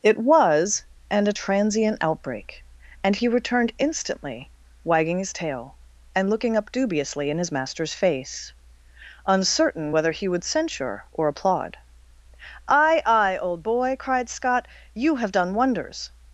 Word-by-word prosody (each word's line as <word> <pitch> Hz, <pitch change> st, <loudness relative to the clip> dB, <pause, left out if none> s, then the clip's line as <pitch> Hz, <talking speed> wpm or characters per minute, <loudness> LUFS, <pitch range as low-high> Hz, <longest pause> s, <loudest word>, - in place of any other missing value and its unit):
It 215 Hz, +1 st, +6 dB
was 225 Hz, -, +5 dB, 0.3 s
and 205 Hz, 0 st, +2 dB
a 210 Hz, -, +2 dB
transient 210 Hz, +2 st, +1 dB
outbreak, 160 Hz, -, -4 dB, 0.4 s
and 195 Hz, +1 st, +2 dB
he 240 Hz, -, 0 dB
returned 240 Hz, -1 st, +1 dB
instantly, 290 Hz, -, -4 dB, 0.4 s
wagging 165 Hz, +1 st, +2 dB
his 190 Hz, 0 st, -5 dB
tail, 135 Hz, -, -7 dB, 0.4 s
and 190 Hz, +1 st, +2 dB
looking 225 Hz, +1 st, 0 dB
up 210 Hz, -1 st, -1 dB
dubiously 150 Hz, -, -2 dB
in 150 Hz, -, -2 dB
his 175 Hz, -1 st, -3 dB
master's 140 Hz, +3 st, -4 dB
face; 140 Hz, -9 st, -2 dB, 0.7 s
uncertain 190 Hz, -, +2 dB
whether 160 Hz, +1 st, +2 dB
he 190 Hz, +4 st, -4 dB
would 175 Hz, -1 st, -2 dB
censure 315 Hz, +1 st, -3 dB
or 160 Hz, -1 st, -1 dB
applaud. 180 Hz, +4 st, -2 dB, 0.9 s
"Aye, 310 Hz, +3 st, +6 dB
aye, 210 Hz, -4 st, +4 dB
old 175 Hz, -2 st, -5 dB
boy!" 250 Hz, +5 st, 0 dB
cried 255 Hz, -3 st, -2 dB
Scott, 250 Hz, -2 st, -1 dB, 0.3 s
"you 300 Hz, +8 st, +1 dB
have 220 Hz, -6 st, -3 dB
done 185 Hz, -1 st, 0 dB
wonders. 235 Hz, -, -1 dB
200 Hz, 140 wpm, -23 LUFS, 165-245 Hz, 0.9 s, It